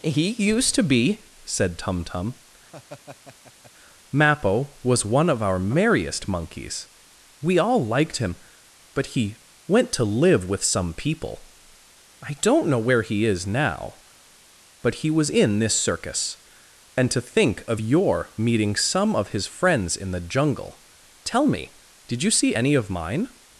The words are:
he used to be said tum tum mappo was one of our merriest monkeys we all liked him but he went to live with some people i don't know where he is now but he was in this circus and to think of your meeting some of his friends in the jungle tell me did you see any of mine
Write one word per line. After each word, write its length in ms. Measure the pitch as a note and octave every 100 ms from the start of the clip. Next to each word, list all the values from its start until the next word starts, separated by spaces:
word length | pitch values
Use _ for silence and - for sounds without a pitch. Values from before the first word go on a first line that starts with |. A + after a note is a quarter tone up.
he 280 | D#3+ C3+ F3
used 420 | A#3 G3+ A3 C4
to 80 | -
be 400 | F3+ B2+ C3 G#3 - -
said 320 | - - F#2 E2+
tum 260 | - F2+
tum 300 | E2+ F2+ G2+ - - - - D3+ - C#3+ - B2+ C#3+ - B2 _ - - - - -
mappo 640 | C3+ D3+ D3 G2+ G#2+ C#3+ -
was 240 | B2 A#2+ G2+
one 240 | B2+ E3+
of 120 | B2
our 180 | G#2 F#2
merriest 680 | F#2+ C#3+ A3+ D#3+ D2+ - -
monkeys 600 | F2+ E2 - G1+ - - - - - - -
we 180 | D3+ F3+
all 260 | G3 B3+ A2+
liked 320 | B2 D#3+ -
him 200 | G2+ E2+ - - - - - -
but 120 | C3
he 300 | C#3 G#2 A2+ - - -
went 240 | G#3+ A#3+
to 100 | -
live 440 | G#2+ A2 F3+ C3 F2+
with 160 | G2
some 300 | - G#2+ F2+
people 540 | E2 D3 D#3 G#1+ A1 - - - - - - - -
i 120 | - D3
don't 260 | G3+ D#4 F3
know 120 | B2
where 240 | A2 B2
he 200 | G#2 G#2
is 220 | A2+ F#2 F#2
now 500 | A#2 C#3 D2 - - - - - - - - - -
but 140 | A#2+ -
he 140 | D#3
was 200 | D#3+ D3+
in 300 | A#3 D3+ G2+
this 160 | A2 -
circus 600 | - E2+ D2+ - - - - - - - - -
and 140 | B2+
to 100 | B2+
think 420 | - A3 E3 F2+ -
of 140 | A2+
your 520 | A2 D#3 F3+ E2+ - -
meeting 380 | A#2 A#2 G#2
some 400 | G#2 - F#3 G#3+
of 140 | C#3+ G2+
his 180 | G#2+ -
friends 500 | - F3+ D3 F2 -
in 140 | F#2+
the 100 | F2+
jungle 600 | E2+ C3 D3 A2+ G1+ - - - - -
tell 240 | - A#3 C#4+
me 280 | F#2+ C2+ - - - -
did 160 | A#2+
you 80 | F#3+
see 240 | - C4+
any 220 | A2+ C3
of 160 | C#3+ G2+
mine 400 | F2+ E2 C3 C4 - -